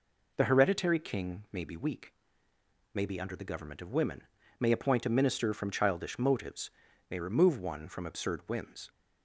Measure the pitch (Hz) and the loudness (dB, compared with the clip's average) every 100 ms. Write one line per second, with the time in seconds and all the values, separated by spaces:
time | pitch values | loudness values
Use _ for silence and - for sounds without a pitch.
0 | _ _ _ - 117 131 143 196 175 165 | _ _ _ 0 4 6 6 4 0 0
1 | - 104 90 90 104 92 82 82 143 147 | -2 -4 -4 -8 -8 -8 -6 -4 -4 -6
2 | - _ _ _ _ _ _ _ _ 95 | -14 _ _ _ _ _ _ _ _ -4
3 | 98 92 95 90 92 82 76 - 90 135 | -2 -4 -6 -8 -8 -8 -8 -12 -4 -2
4 | 127 67 - _ _ _ 117 117 139 123 | -2 -4 -18 _ _ _ 2 2 4 2
5 | 120 120 135 - 110 104 101 - 104 87 | 4 4 4 2 -2 -2 -4 2 2 2
6 | 85 - 131 131 71 - - _ _ _ | -6 -2 0 0 -2 -10 -14 _ _ _
7 | _ 90 87 117 180 127 87 76 80 - | _ -6 -2 4 4 4 -6 -6 -8 -8
8 | 85 - 98 82 - 113 - - - _ | -8 -4 -4 -4 -4 -6 -6 -16 -18 _
9 | _ _ | _ _